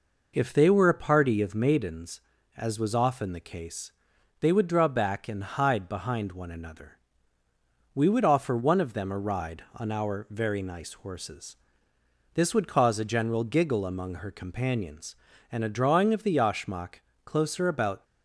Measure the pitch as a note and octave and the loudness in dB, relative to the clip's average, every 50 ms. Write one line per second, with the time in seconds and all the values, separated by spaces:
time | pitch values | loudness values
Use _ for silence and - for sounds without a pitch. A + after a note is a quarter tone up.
0 | _ _ _ _ _ _ _ C#3 B2+ - - - D#3 F3+ G3+ G3+ F#3 F3 E3+ - | _ _ _ _ _ _ _ -2 -2 2 4 6 8 8 8 8 6 6 4 2
1 | - - D3+ D3+ C#3+ C3 A2 G#2 G#2 F#2 G2 G#2+ A#2 C3+ D#3 D3 G#2 F2 D#2+ E2 | 2 4 4 6 6 4 4 2 0 0 0 0 2 2 2 2 0 -4 -8 -10
2 | E2+ - - - _ _ _ _ _ _ _ - A2+ A#2 A2 G#2+ A2+ G#2 G#2+ A#2 | -12 -14 -16 -18 _ _ _ _ _ _ _ -6 -6 -4 -2 -2 -2 0 2 2
3 | A#2+ B2+ B2+ - G#2+ F#2+ F2 E2+ _ - - F2 E2 E2 - - - - _ _ | 2 2 0 -2 -6 -6 -6 -10 _ -12 -12 -12 -10 -10 -12 -14 -14 -16 _ _
4 | _ _ _ _ _ _ _ _ - D#3 F3+ G#3+ G3+ E3 E3+ E3+ E3 D3+ C3 A#2+ | _ _ _ _ _ _ _ _ 0 2 4 4 2 2 2 2 2 2 2 0
5 | G#2 F#2+ G2 - - - G#2+ G2+ G2 - - - C#3 C#3 B2+ G#2 F#2 F2+ G#2 F#2+ | 0 0 -2 -4 -8 -8 -8 -8 -8 -8 -2 0 2 2 2 0 -2 -6 -8 -6
6 | F2+ B2 B2 A2+ G#2 G2 F2+ F#2 F2+ E2+ E2+ E2 E2 D#2+ D#2+ - D2 - - _ | -4 -4 -4 -2 -4 -6 -8 -10 -12 -10 -10 -12 -12 -14 -14 -16 -20 -20 -20 _
7 | _ _ _ _ _ _ _ _ _ _ _ _ _ _ _ _ _ _ _ C3 | _ _ _ _ _ _ _ _ _ _ _ _ _ _ _ _ _ _ _ 2
8 | C#3+ F#3 G#3+ B3+ A3 E3 D3 C3 - - B2 A#2+ A#2 D3 F3 G3 E3+ B2 G#2+ A2 | 2 4 4 4 4 4 4 4 2 -2 -2 0 2 2 2 2 0 -2 -4 -6
9 | F#2+ G2 G2 G2+ G2+ G#2 G2+ F#2 E2+ E2 E2+ D#2+ - _ - - A#2 G#2+ G#2+ G#2+ | -4 -4 -4 -4 -4 -2 -4 -4 -4 -8 -10 -14 -18 _ -12 -8 -6 -4 -4 -2
10 | G#2+ G#2 G2+ G2+ G#2+ _ G#2+ G#2+ A2+ G#2+ G#2 G2+ F#2+ F#2 F2 F2 D#2+ - - - | -2 -4 -4 -6 -8 _ -6 -4 -2 -2 -2 -2 -4 -6 -10 -10 -12 -14 -16 -14
11 | - G2 F#2 E2 - - D2+ - - - - _ _ _ _ _ _ _ _ _ | -12 -12 -10 -10 -12 -14 -14 -16 -18 -20 -20 _ _ _ _ _ _ _ _ _
12 | _ _ _ _ _ _ _ - E3+ - - A3+ E3 - - D3+ B2+ A#2 G#2+ G#2 | _ _ _ _ _ _ _ 0 0 2 2 0 0 2 4 4 4 4 4 0
13 | A2 G#2 A#2 A#2 A2 A2+ A2+ A2+ A#2 A2+ G#2+ D#3+ F3 D3+ B2 G#2 G2 F#2 F#2 F#2 | -4 -2 0 -2 0 0 -2 -2 -2 0 0 0 2 2 0 -2 -2 -4 -6 -6
14 | F#2 F#2 F2+ E2 - G2+ - - F#2+ F#2 - A2 B2+ C3 B2+ A#2 F#2+ D#2 D2+ D2+ | -6 -8 -8 -8 -10 -12 -10 -10 -12 -10 -6 -4 -2 -2 -2 -2 -4 -6 -12 -16
15 | - - - _ _ _ - - _ _ - A#2 A2+ A2 G#2 A#2 B2+ C3+ D#3 F3+ | -18 -18 -18 _ _ _ -20 -20 _ _ -6 -4 -4 -4 -2 0 2 4 4 4
16 | G3 A3 A3 G3+ - G#3 E3+ C3+ A#2 G#2+ G2 - - - G2 F2 F2 F2 - - | 4 2 0 0 0 0 2 2 2 2 0 -4 -8 -8 -8 -8 -8 -12 -14 -20
17 | _ _ _ _ _ - - D3+ D#3 D3 - - F3+ F3+ D#3+ C3 A2 G2+ G2 - | _ _ _ _ _ -4 -2 -2 -2 -2 -2 -2 -2 -2 0 0 -2 -2 -2 -6
18 | _ _ _ _ | _ _ _ _